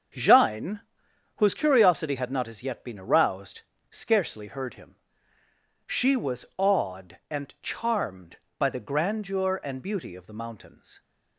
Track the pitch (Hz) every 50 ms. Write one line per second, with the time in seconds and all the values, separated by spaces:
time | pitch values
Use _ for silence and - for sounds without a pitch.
0 | _ _ - 131 117 170 233 262 208 113 107 110 120 175 208 208 _ _ _ _
1 | _ _ _ _ _ _ _ - 208 202 - - - 302 277 240 214 185 165 -
2 | 170 139 143 123 127 120 131 135 123 117 110 - 120 131 120 - _ 127 110 98
3 | 95 104 143 165 151 107 95 95 101 - - - _ _ _ _ _ _ - -
4 | - - 226 208 165 - - 107 104 98 - 139 131 123 - - 85 76 90 _
5 | _ _ _ _ _ _ _ _ _ _ _ _ _ _ _ _ _ - - -
6 | - 262 277 240 165 135 123 120 - - _ - 196 196 202 151 110 95 92 92
7 | 95 92 - - _ _ 151 143 143 - - _ - - - - - 233 233 202
8 | 143 101 95 92 90 82 - _ _ _ _ _ 143 135 120 127 104 - 139 147
9 | 165 196 220 220 202 185 196 190 190 190 185 185 - 143 131 131 127 190 214 180
10 | - 104 87 92 90 - 107 110 117 117 117 - - 78 - - _ - - -
11 | _ _ _ _ _ _ _